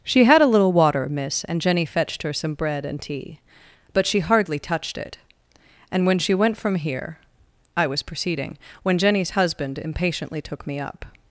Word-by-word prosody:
"She 255 -2 +6
had 300 +6 +9
a 300 - +8
little 205 -6 +5
water, 150 -6 +4
miss, 140 -2 -3
and 170 0 -4
Jenny 175 0 +2
fetched 160 +1 -3
her 150 -2 -4
some 155 +2 -3
bread 150 -1 -4
and 145 0 -7
tea. 150 +2 -10 0.5
But 190 -1 +3
she 205 +1 +2
hardly 195 -6 +2
touched 165 +1 -5
it." - - -10 0.7
"And 185 0 +1
when 185 0 +3
she 180 +4 +1
went 215 +3 +2
from 210 -3 -2
here," 155 -1 -5 0.6
I - - +3
was 140 +1 -2
proceeding, 160 -2 -5 0.3
when 185 -1 +2
Jenny's 195 -1 +2
husband 160 -7 -1
impatiently 160 0 -4
took 145 - -12
me 145 -1 -6
up. 140 - -10
165 Hz, 185 wpm, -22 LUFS, 145-190 Hz, 0.7 s, had